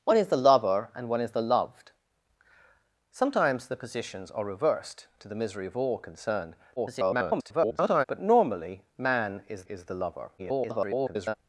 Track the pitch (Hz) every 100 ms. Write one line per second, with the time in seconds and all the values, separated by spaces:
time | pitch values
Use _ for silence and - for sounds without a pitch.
0 | - 220 190 143 135 131 104 98 110 127
1 | 120 117 113 117 117 120 82 - - _
2 | _ _ _ _ _ _ _ _ _ _
3 | _ - 269 233 156 127 - 131 120 156
4 | 131 95 92 - 101 95 151 104 - -
5 | - _ 104 107 113 98 95 123 131 110
6 | - 82 - 104 82 82 _ 127 113 127
7 | 113 120 113 214 - 139 160 156 202 170
8 | 131 - 190 240 165 92 82 95 _ -
9 | 131 123 107 98 - 104 90 98 87 92
10 | 90 71 58 _ 92 135 113 113 101 120
11 | 131 101 98 107